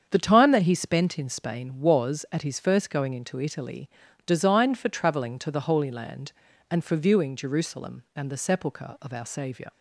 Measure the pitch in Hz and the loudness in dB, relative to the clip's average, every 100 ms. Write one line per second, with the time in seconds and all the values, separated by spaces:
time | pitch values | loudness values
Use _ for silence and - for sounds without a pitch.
0 | _ 185 - 220 285 262 175 175 - 170 | _ -2 6 8 8 6 4 2 0 0
1 | 175 - 131 - 120 117 127 131 156 147 | 0 -4 -8 -8 -8 -8 -10 0 4 4
2 | 120 151 - 160 147 - 190 196 - 151 | 2 -4 -6 -6 -6 -2 2 2 0 -4
3 | 135 127 123 127 147 - 123 127 139 _ | -2 -6 -10 -6 -6 -6 -10 -10 -14 _
4 | - _ - 170 196 208 254 254 233 - | -20 _ -2 2 4 4 2 0 -4 0
5 | 170 151 120 120 - 143 135 160 139 120 | 0 0 -6 -6 -6 -4 0 0 0 -8
6 | 113 131 139 _ _ _ _ 170 - 160 | -10 -12 -14 _ _ _ _ -4 0 0
7 | 170 208 139 131 135 147 165 127 131 127 | 4 4 2 -4 -2 -2 -2 -8 -12 -14
8 | _ - 139 139 - 185 156 - - - | _ -10 -8 -4 -2 0 -2 -8 -16 -14
9 | 127 120 117 - 135 123 - _ | -10 -10 -10 -8 -8 -10 -14 _